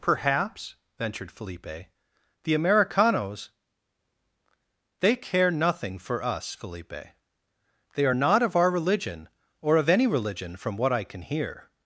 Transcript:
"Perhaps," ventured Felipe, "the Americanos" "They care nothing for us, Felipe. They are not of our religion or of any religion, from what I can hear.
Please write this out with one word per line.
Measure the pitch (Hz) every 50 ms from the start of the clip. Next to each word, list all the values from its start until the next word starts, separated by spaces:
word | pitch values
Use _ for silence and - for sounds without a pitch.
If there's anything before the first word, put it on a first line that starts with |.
"Perhaps," | - 185 156 - - 143 139 147 185 220 - - - - - _ _ _ _
ventured | _ 117 110 101 - 101 87
Felipe, | - - 110 95 90 85 - 82 78 85 92 _ _ _ _ _ _ _ _ _ _ _ _
"the | 160 156
Americanos" | 156 160 180 208 214 190 - - 196 214 233 214 135 104 98 104 - - - _ _ _ _ _ _ _ _ _ _ _ _ _ _ _ _ _ _ _ _ _ _ _ _ _ _ _ _ _ _
"They | - 202 247
care | 247 - - - 185 185 180
nothing | 175 151 156 175 165 - - 98 92 90
for | - - 123 107 104
us, | 123 104 82 - - -
Felipe. | _ - 95 87 87 82 _ 76 73 - - _ _ _ _ _ _ _ _ _ _ _ _ _ _ _ _ _
They | - 143
are | 135 123
not | 123 139 151 190 233
of | 247 214 -
our | 175 175 180
religion | 180 175 160 180 202 214 - 101 85 80 80 _ _ _ _ _ _ _
or | - 151 156
of | 160 147 151
any | 175 220 262
religion, | 247 170 123 104 104 95 - 95 85
from | 90 101 - 117 101
what | 107 123 131
I | 127 117
can | 98 - - 95
hear. | 85 - 143 160 135 87 - - - _ _ _ _